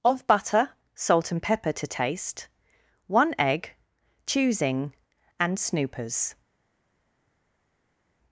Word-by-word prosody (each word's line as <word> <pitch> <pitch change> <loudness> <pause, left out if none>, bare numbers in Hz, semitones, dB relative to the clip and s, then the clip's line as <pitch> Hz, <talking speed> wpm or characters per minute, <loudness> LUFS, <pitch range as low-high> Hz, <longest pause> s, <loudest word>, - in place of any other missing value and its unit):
of 255 +2 +3
butter, 215 +3 +4 0.2
salt 170 -2 +2
and 170 -1 -2
pepper 215 -6 0
to 150 - -6
taste, 145 +5 -4 0.6
one 245 - +4
egg. 140 +5 0 0.5
Choosing 145 - +1 0.5
and 175 +2 +1
Snoopers. 135 - -1
175 Hz, 85 wpm, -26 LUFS, 145-220 Hz, 0.6 s, butter